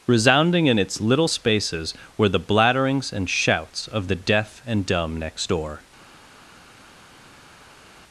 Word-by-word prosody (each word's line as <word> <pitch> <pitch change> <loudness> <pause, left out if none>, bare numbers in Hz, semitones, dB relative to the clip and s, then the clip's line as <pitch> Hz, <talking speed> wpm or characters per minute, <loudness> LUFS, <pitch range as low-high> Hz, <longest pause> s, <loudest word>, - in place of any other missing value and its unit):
Resounding 145 +9 +4
in 120 -6 +4
its 95 - -2
little 130 +10 +2
spaces 105 - -1 0.2
were 105 -1 +3
the 95 0 0
blatterings 130 +8 +2
and 95 -3 -6
shouts - - 0
of 105 -4 -6
the 95 - -1
deaf 105 +3 -2
and 105 -6 -3
dumb 85 -4 -2
next 80 0 -7
door. 75 -1 -6
105 Hz, 125 wpm, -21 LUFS, 90-125 Hz, 0.2 s, Resounding